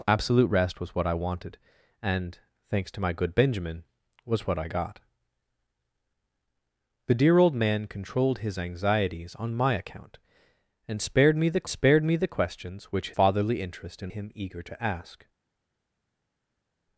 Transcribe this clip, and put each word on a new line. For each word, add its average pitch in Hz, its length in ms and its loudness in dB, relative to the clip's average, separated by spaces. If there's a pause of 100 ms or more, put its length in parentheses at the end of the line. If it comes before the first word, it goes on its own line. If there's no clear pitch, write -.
Absolute 117 420 4
rest 90 300 0
was 90 160 -10
what 87 120 0
I 85 60 0
wanted, 87 440 -4 (440)
and 92 380 -2 (260)
(thanks 98 260 -2
to - 100 -8
my 87 120 0
good 85 220 -2
Benjamin) 90 480 0 (420)
was 113 220 -2
what 87 100 -2
I 80 100 -6
got. 87 360 -6 (2000)
The 123 80 4
dear 156 240 6
old 175 160 6
man 107 320 0
controlled 127 520 -2
his 101 200 -4
anxieties 87 760 -2
on 117 220 -6
my 127 180 2
account, - 440 -12 (680)
and 107 140 -6
spared 151 360 4
me 160 120 2
the 170 200 -4
spared 151 360 4
me 165 120 2
the 160 200 -4
questions 90 500 -4
which - 260 -4
fatherly 101 500 2
interest 90 400 -10
in 92 100 -8
him 101 260 -10
eager 95 280 -8
to - 200 -12
ask. 92 440 -6 (1700)